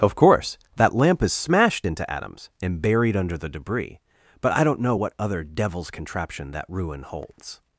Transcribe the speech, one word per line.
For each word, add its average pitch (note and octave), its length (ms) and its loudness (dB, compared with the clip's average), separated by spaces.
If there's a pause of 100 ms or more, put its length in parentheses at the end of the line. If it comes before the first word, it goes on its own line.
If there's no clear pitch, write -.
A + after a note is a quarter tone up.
Of G2+ 140 2
course, - 420 6 (200)
that A2+ 180 4
lamp D#3+ 260 4
is G2 100 2
smashed F#3+ 560 0
into D#2+ 260 -4
atoms G1+ 420 -10 (100)
and F2 220 -2
buried A2+ 340 4
under F2+ 180 0
the D#2+ 140 -8
debris, D#2 500 -8 (420)
but B2 120 2
I D#3 100 2
don't D3+ 160 2
know B2 160 2
what G#2 280 -2
other G2 240 -2
devil's E2 440 -4
contraption D#2 640 -8
that D2 180 -8
ruin D#2+ 340 -6
holds. - 580 -14 (180)